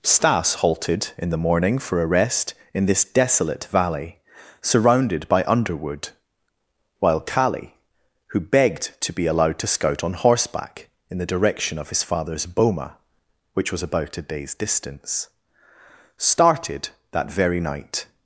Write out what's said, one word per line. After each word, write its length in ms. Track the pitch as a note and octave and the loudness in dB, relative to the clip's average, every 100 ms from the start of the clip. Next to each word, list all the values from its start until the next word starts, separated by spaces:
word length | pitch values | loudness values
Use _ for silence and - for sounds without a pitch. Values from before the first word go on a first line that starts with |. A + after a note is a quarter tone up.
Stas 520 | - - D#3+ G2+ - | 2 2 4 2 0
halted 540 | - F2 D#2+ - F2 - - | 0 0 0 -2 -2 -4 -6
in 120 | F2 | -4
the 80 | D#2+ | -2
morning 400 | E2 E2+ F#2 C3 | 0 2 2 -2
for 240 | - F2 | -2 -2
a 60 | E2 | 2
rest 480 | F2+ A2+ - - - _ | 2 2 0 -6 -12 _
in 140 | G2+ G2 | -2 0
this 160 | F#2+ | 2
desolate 640 | - B2+ B2+ - D#2+ C2+ | 2 2 2 0 0 -4
valley, 520 | - G2 F2+ D2+ E2 - _ - - _ | 0 0 2 -2 -8 -14 _ -20 -20 _
surrounded 640 | - A#2+ A#2 B2 B2+ E2 - | 2 4 6 4 2 -2 2
by 160 | F#2 - | 0 2
underwood, 640 | A#2 G#2 D#2 D2+ D2 - _ _ _ _ _ _ _ _ _ | 0 0 -4 -6 -8 -12 _ _ _ _ _ _ _ _ _
while 200 | F2+ D#2+ | 2 2
Kali, 560 | - - C3 D#2+ - _ _ _ _ _ _ | 0 0 0 -2 -10 _ _ _ _ _ _
who 80 | G#2+ | -4
begged 600 | E2+ C3+ B2+ D2+ - _ | 2 4 4 0 -10 _
to 120 | - | -8
be 140 | F2+ E2 | -2 0
allowed 320 | D#2+ D#2+ E2 | 2 2 0
to 80 | - | -4
scout 360 | - D#2 C#2+ | 0 0 0
on 100 | F2 | -4
horseback 720 | F2 B2 A#2+ - - - - - _ _ | 2 4 4 0 -6 -12 -18 -20 _ _
in 80 | F2+ | -8
the 80 | F2 | -4
direction 500 | F#2 G#2 - - D#2+ | 2 2 0 -6 -6
of 120 | D2 | -6
his 120 | - | -6
father's 460 | - E2+ D#2 D#2+ F2 | -2 -4 -4 -8 -4
"boma," 500 | F2 A2+ F2 C2 - _ _ _ _ _ | 2 2 0 -8 -14 _ _ _ _ _
which 180 | - - | -4 -4
was 120 | F2 | -6
about 340 | E2+ E2+ D2+ - | -2 -2 -2 -8
a 60 | |
day's 320 | D2 D2+ C#2+ | -8 -10 -8
distance, 720 | - G#2+ - - C#2 - - - _ _ _ _ _ - - _ _ | -8 -4 -4 -6 -12 -8 -8 -8 _ _ _ _ _ -20 -20 _ _
started 720 | - - E3+ D#3 - C#2+ - _ _ | -2 4 4 4 -4 -8 -10 _ _
that 180 | E2 - | -4 -2
very 300 | E2+ F2+ F2 | 0 2 2
night. 480 | D#2+ C#2+ - - - _ | -2 -6 -8 -10 -10 _